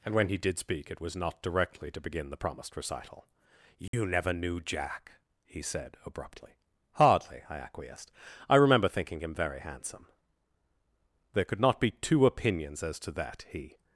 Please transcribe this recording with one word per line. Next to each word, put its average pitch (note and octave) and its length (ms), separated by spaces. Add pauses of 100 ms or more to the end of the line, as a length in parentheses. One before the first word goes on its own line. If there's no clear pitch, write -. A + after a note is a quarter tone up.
And G#2+ 100
when G#2+ 140
he G2 80
did F#2 200
speak D#2 320
it - 120
was E2+ 140
not F2 260
directly F2 500
to - 100
begin D#2 280
the C#2 80
promised - 380
recital. - 520 (500)
"You A2 300
never F2+ 260
knew F2 260
Jack," - 520 (340)
he - 160
said, - 340 (120)
abruptly. - 480 (380)
"Hardly," F#2 540
I D#2 100
acquiesced. C2+ 540 (380)
"I C3 60
remember C3+ 320
thinking F2 320
him D#2+ 160
very D2 240
handsome." - 480 (1300)
"There G2 120
could - 140
not B2 200
be A#2+ 120
two C#3+ 340
opinions E2 560
as D#2+ 200
to - 100
that," D2+ 380
he - 280 (180)